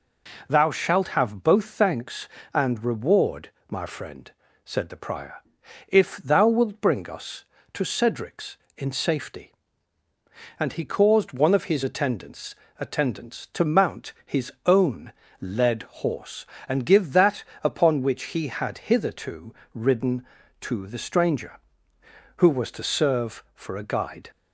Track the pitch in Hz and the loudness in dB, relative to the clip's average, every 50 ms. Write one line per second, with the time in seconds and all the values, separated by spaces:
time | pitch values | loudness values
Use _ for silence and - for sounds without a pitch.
0 | _ _ _ _ _ - - - - - 139 147 151 160 135 - - - 170 190 | _ _ _ _ _ -20 -20 -20 -4 2 4 4 4 4 0 -4 0 2 2 2
1 | 185 - - 156 131 104 107 95 - 160 180 220 202 - - - 214 190 156 113 | 2 0 0 0 0 0 -2 0 4 4 4 4 4 -4 0 2 2 2 2 -2
2 | 120 - - - - - - - - - - 147 139 127 123 107 110 123 117 107 | -6 -8 -12 -14 -14 -14 -18 -20 -20 -2 0 0 2 2 0 0 -2 -2 -2 -2
3 | 113 147 202 202 151 101 73 73 73 - _ _ _ _ - 95 87 - - - | 2 2 4 4 4 2 -2 -8 -14 -18 _ _ _ _ -8 -6 -6 -8 -8 -10
4 | 98 80 71 67 - - _ _ _ _ _ _ _ - - 107 87 85 - - | -10 -10 -10 -14 -18 -20 _ _ _ _ _ _ _ -6 -4 -4 -4 -4 -12 -14
5 | - - 85 73 71 71 - - _ _ _ _ _ - - - - _ - 190 | -10 -8 -8 -8 -8 -14 -16 -18 _ _ _ _ _ -20 -20 -20 -10 _ 4 4
6 | 185 - - - - 127 147 165 208 233 226 226 240 214 190 _ - 170 139 101 | 4 4 -4 -14 0 2 4 6 6 6 4 4 2 0 0 _ 2 2 2 2
7 | 87 85 78 - - - - - _ _ _ _ _ _ - - 190 - - - | -4 -8 -12 -12 -12 -14 -14 -16 _ _ _ _ _ _ -6 -6 -4 -4 0 0
8 | 254 233 156 120 98 - _ - - - - _ _ _ _ - 135 135 131 - | 0 0 0 -2 -10 -10 _ -16 -16 -16 -16 _ _ _ _ -6 -6 -4 -4 -2
9 | - - 160 147 - - - - - _ _ _ _ _ _ _ _ _ _ _ | -2 -2 -2 -2 -4 -10 -16 -18 -18 _ _ _ _ _ _ _ _ _ _ _
10 | _ _ _ _ _ _ _ - - - - _ 160 139 - - 156 - - - | _ _ _ _ _ _ _ -20 -20 -20 -4 _ -4 -2 -2 -6 -6 -4 2 4
11 | 202 208 220 220 185 - - 123 143 170 196 190 - - 160 135 127 131 135 - | 4 6 6 4 2 -2 0 2 4 4 4 2 2 0 -2 -2 -2 -4 -2 -2
12 | 147 131 120 95 82 76 - - - - - _ _ _ _ - 147 - - - | -2 -2 -2 -4 -6 -14 -16 -16 -16 -16 -16 _ _ _ _ -10 -8 -4 -2 0
13 | 147 127 110 - 120 117 - - - _ - - 170 151 151 185 196 - - 120 | 0 0 -2 -4 -12 -14 -16 -16 -18 _ -2 0 0 2 4 2 2 2 -2 -10
14 | - - - _ _ _ - 139 123 - - _ _ - 185 196 190 151 107 73 | -16 -18 -20 _ _ _ -4 -4 -4 -6 -14 _ _ 2 4 4 2 0 -2 -6
15 | 78 - _ _ _ _ _ _ - 92 98 117 123 120 117 110 - - - - | -14 -18 _ _ _ _ _ _ -10 -6 -2 0 0 0 0 -2 -8 -16 -12 -4
16 | - 120 85 - - - - - - - - - - - 131 135 123 123 185 214 | -4 -4 -4 -4 -10 -14 -16 -16 -18 -18 -20 -20 -8 -4 -4 -4 2 4 4 4
17 | 190 143 127 180 190 202 - - - - - - - 151 - - 175 165 156 139 | 4 4 2 4 4 4 0 -4 -20 -20 -20 -4 -4 -4 0 4 4 4 4 4
18 | 127 135 127 - - - - 165 160 123 - - 143 110 - - - - 226 240 | 0 -2 -2 -2 -6 -6 -4 -4 -4 -4 -4 -4 -4 -6 -6 -10 0 0 0 2
19 | 165 113 - - - 135 85 78 85 110 - - - _ _ 110 110 131 131 113 | 2 -4 -6 -6 -10 -10 -10 -10 -14 -16 -18 -20 -20 _ _ 0 2 2 2 2
20 | 127 127 123 127 127 _ _ _ _ _ _ _ - - 123 101 95 95 113 110 | 2 -2 -2 -2 -6 _ _ _ _ _ _ _ -6 -6 -4 -4 -4 -8 -10 -10
21 | - - - 180 170 175 156 120 - - - - _ _ _ _ _ _ _ _ | -10 0 2 2 2 4 2 0 -4 -10 -16 -20 _ _ _ _ _ _ _ _
22 | _ - - - _ _ _ - 180 170 139 127 113 - - - 110 - - - | _ -20 -20 -20 _ _ _ 4 4 4 4 2 -4 -4 -6 -8 -6 -6 0 0
23 | 156 143 131 123 120 113 - - _ _ _ _ - - 95 101 107 104 - 110 | 2 2 2 0 -2 -4 -8 -14 _ _ _ _ -12 -10 -8 -8 -6 -4 -2 -2
24 | 92 - - 85 - - _ _ _ _ | -2 -4 -8 -16 -18 -20 _ _ _ _